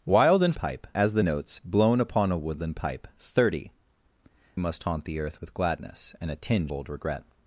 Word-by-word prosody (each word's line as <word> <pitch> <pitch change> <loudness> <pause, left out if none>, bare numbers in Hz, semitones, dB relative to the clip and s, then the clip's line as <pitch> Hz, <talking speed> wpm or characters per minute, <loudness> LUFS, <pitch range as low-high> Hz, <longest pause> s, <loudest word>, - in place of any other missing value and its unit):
Wild 190 0 +7
and 175 -3 +4
pipe 70 - -6
as 100 +2 +3
the 110 - +4
notes 75 -5 +1
Blown 110 +4 +4
upon 105 -5 +1
a 90 - 0
woodland 80 +1 -5
pipe, - - -6
thirty - - +1 0.9
Must 85 -3 -2
haunt 80 -3 -2
the 80 0 -6
earth 75 -1 -6
with - - -13
gladness - - -3
And 80 -2 -5
a 75 - -6
tinge 85 - -1
old 70 0 -6
regret. 75 - -6
85 Hz, 185 wpm, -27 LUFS, 75-105 Hz, 0.9 s, Wild